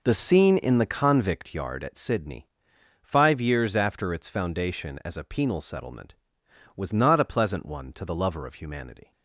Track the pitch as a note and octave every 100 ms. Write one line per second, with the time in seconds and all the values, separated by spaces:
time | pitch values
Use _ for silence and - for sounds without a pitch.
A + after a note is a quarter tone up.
0 | - A2+ - F#3 F#3+ F#3+ B2+ B2 A2 -
1 | C#3+ C#3+ F#2+ E2 - D#2+ C2 C2 C#2 -
2 | - A2 D2 B1+ _ _ _ _ _ _
3 | _ C#3+ D3+ C#3 A#2+ A#2+ A2+ G#2 G2+ -
4 | F#2 E2 - G#2+ F2 E2 F2+ - D#2 C#2
5 | - D#2+ D2+ - C#3 E2+ - - B1 A#1+
6 | - _ _ _ _ _ _ - F#2+ G#2
7 | B2+ D#3+ - - G#2+ F#2+ - D3 C2 -
8 | E2+ E2+ F#2+ D#2+ C2 - D#2 D2 B1+ -
9 | - _